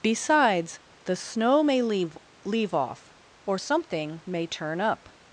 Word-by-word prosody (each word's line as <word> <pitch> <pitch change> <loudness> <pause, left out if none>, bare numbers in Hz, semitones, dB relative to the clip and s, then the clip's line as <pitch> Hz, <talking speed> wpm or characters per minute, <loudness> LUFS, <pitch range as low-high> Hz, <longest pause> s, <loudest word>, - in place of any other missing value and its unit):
Besides, 225 - +3 0.2
the 185 - -1
snow 235 - +3
may 275 -5 +3
leave 185 -8 -1 0.3
leave 215 0 -1
off, - - -3 0.3
or 195 -1 -1
something 170 - -2
may 170 -2 -4
turn 160 +2 -5
up." 220 0 -1
200 Hz, 135 wpm, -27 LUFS, 170-240 Hz, 0.3 s, Besides